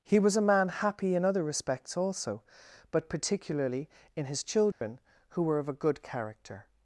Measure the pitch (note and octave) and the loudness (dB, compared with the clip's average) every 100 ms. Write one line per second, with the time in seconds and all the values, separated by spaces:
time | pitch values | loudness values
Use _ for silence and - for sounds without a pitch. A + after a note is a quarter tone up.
0 | - G#3 G3+ G#3 G#3 G3 F#3 - G#3 G3+ | 4 4 4 4 4 4 2 0 -2 0
1 | F#3+ F3+ F#3 G3 D3+ D3 - B2+ - F3 | 0 2 2 2 -2 -2 -4 -4 -4 -4
2 | F#3+ F#3 - G#2 _ - - - _ D#3+ | -2 -2 -6 -6 _ -20 -20 -20 _ -2
3 | - D#3+ - G3+ - D3 C3+ B2+ D#3 - | -2 -6 -2 -4 -2 -2 0 -2 -8 -16
4 | - - C3+ C#3 - A3 G#3+ - A2 A#2+ | -12 -8 -6 -6 -2 2 2 0 -8 -8
5 | _ _ _ - D#3+ D3+ C#3+ C3+ D#3 C#3+ | _ _ _ -2 0 0 -2 0 0 0
6 | - C3 G#2+ G#2+ - G2 - _ | -6 -6 -6 -10 -16 -16 -18 _